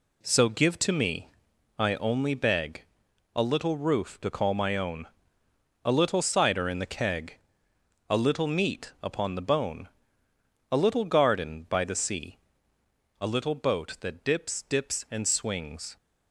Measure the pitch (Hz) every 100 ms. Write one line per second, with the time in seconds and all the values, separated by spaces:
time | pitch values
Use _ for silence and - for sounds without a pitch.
0 | _ _ - - 117 107 156 170 - 175
1 | 101 80 - _ _ _ _ - 107 101
2 | 110 123 139 135 120 90 78 80 _ _
3 | _ _ _ - 117 151 165 151 151 131
4 | 92 - 101 - 101 101 98 98 92 82
5 | 82 _ _ _ _ _ _ _ - 131
6 | 170 190 - 196 139 92 90 90 92 -
7 | 113 85 78 - _ _ _ _ _ _
8 | _ 110 123 139 156 160 190 - - _
9 | 98 - 101 92 90 151 101 80 92 _
10 | _ _ _ _ _ _ _ 135 196 233
11 | 196 151 135 98 78 80 87 92 92 92
12 | - 95 87 - _ _ _ _ _ _
13 | _ _ 101 120 151 147 131 92 78 -
14 | 92 87 - 165 - - - 139 - -
15 | - 110 107 - 113 95 78 73 - -
16 | _ _ _